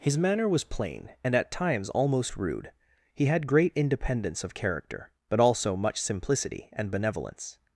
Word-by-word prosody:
His 145 0 +2
manner 200 +6 +3
was 160 -7 +3
plain - - -7
and 125 -1 +2
at 125 - +2
times 155 - -1
almost 130 -1 +1
rude; - - -5 0.4
he 145 -1 +2
had 160 +1 +2
great 155 +6 +5
independence 130 -6 -1
of - - -9
character, - - -5 0.2
but 110 - +1
also 120 -4 +5
much 105 +3 -1
simplicity 115 +6 -2
and 105 -1 -4
benevolence. 100 +2 -4
130 Hz, 165 wpm, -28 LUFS, 110-150 Hz, 0.4 s, great